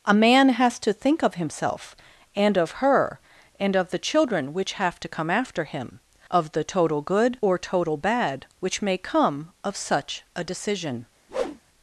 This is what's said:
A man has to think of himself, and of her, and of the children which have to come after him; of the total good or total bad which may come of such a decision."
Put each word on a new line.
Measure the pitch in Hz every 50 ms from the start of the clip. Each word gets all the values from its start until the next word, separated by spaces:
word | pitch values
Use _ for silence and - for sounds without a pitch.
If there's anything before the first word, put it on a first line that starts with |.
| _
A | 226 202
man | 214 220 233 247 269 277 269
has | 240 233 262 240 240 -
to | - 220 196
think | _ - 262 311 330
of | - 208 -
himself, | 175 170 143 - - 160 104 - - - - - - - - - _ _ _ _
and | 202 202 208 202
of | 185 165 156 - -
her, | 262 277 269 196 131 - - - _ _ _ - _ _ _ _
and | 196 196 190
of | 190 180 170
the | - 175
children | - - - 311 311 247 226 165 131 139
which | 151 190 190 - -
have | - 196 175 - -
to | - 165
come | - - 156 160
after | 180 220 262 - - - 156
him; | - - 143 120 - - - _ _ _ _ _ -
of | - 175 160 151 -
the | 156 151
total | - - 190 170 156 156 147 147
good | - 180 208 226 254 247 -
or | - 196 185 175
total | - - - 180 175 165 156
bad | 147 147 196 226 247 214 151 135 139 - _ _ _
which | - 185 - -
may | 214 196 185
come | 185 - - - 320 277 185 143 139 156 165 _ _ -
of | 202 202
such | - - - 185 143 - - - - _ _ _
a | 180 170
decision." | 160 180 - - 214 208 196 170 151 120 117 123 _ _ _ _ _ - - - - 285 - _ _ _ _